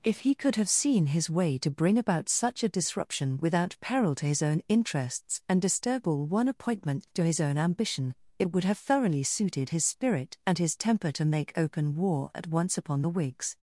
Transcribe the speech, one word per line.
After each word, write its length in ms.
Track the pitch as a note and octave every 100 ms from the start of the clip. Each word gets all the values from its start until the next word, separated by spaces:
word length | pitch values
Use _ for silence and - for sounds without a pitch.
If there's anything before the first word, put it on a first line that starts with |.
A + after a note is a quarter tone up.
If 180 | A3 G3+
he 120 | C4+
could 220 | C#4 C#4
have 120 | G#3+ G3+
seen 400 | - C#4+ A#3 D3
his 220 | E3 D#3+
way 300 | D#3+ F3 C3
to 100 | D#3
bring 260 | C#3 E3
about 320 | A3+ A#3+ E3+ -
such 360 | - A#3+ -
a 60 | A3
disruption 680 | F#3+ D#3 - - - C3+ C3+
without 400 | D#3+ E3+ F3+ -
peril 340 | - C4 G3+
to 100 | C#3
his 160 | D3 D3
own 220 | D3+ D#3 -
interests 760 | A3 A3+ D3 B2+ - - - -
and 140 | F#3
disturb 460 | F#3 - A#3+ B3+ F3+
all 180 | C#3+
one 220 | D3 G3+ B3
appointment 580 | - - A3 D3+ C#3 -
to 100 | -
his 160 | E3 D#3+
own 160 | D3
ambition, 600 | C#3+ E3+ F3 A3 - C3 - - _
it 120 | F3
would 120 | F3+
have 160 | F#3 G#3
thoroughly 420 | - C#4 A3+ C#3+
suited 480 | C3+ - G3 C#3+ C3
his 160 | E3
spirit 540 | - - C4 E3 B2+ - -
and 100 | E3+
his 200 | E3+ -
temper 340 | G#3+ A3 E3
to 140 | -
make 320 | D#3 D3+ C#3+ -
open 400 | D#3 - D3 D3
war 340 | F#3+ D3 C#3
at 140 | - F3
once 300 | D#3+ F3+ -
upon 240 | - C#3
the 80 | D#3+
Whigs. 480 | F3 C#3 C3 - - _